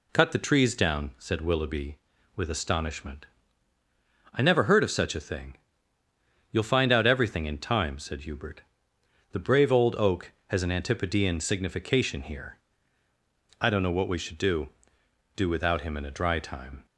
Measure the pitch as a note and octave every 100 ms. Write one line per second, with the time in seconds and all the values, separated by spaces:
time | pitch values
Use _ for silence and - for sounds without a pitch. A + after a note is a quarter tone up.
0 | _ - E3 - - C#3+ B2+ - F2 D2+
1 | C#2+ - - F2+ E2 E2 D2+ D2 C#2+ D2
2 | _ _ _ - E2 D#2+ - E2+ D#2+ -
3 | F2 C#2 - _ _ _ _ _ _ _
4 | _ _ - - D3 D#3 A2 G#3 B2 -
5 | E2+ E2 - D2 C2+ - _ _ _ _
6 | _ _ _ _ _ A2+ G#2+ C3 C3 A#2+
7 | A2 C3 G#2+ E2+ D#2 D2 - A#2 D2+ C#2
8 | - C#2 D#2 D2 D2+ - _ _ _ _
9 | _ _ _ G2+ E2+ C3+ C#3 B2+ A#2+ G#2
10 | G#2 F2+ - _ _ F#2+ F2+ F2+ - A#2
11 | F#2 G#2 G2 E2 - G2 F#2 F2+ - C3
12 | - D#2 D2 C#2 - - _ _ _ _
13 | _ _ _ _ _ _ A#2 G2+ F#2 F2
14 | G2 F2 - D#2+ F#2+ E2 C#2+ _ _ _
15 | _ _ _ - F2+ E2 E2+ E2+ E2 D2
16 | C#2+ C#2 F2 E2 - C#2 C2 C2+ -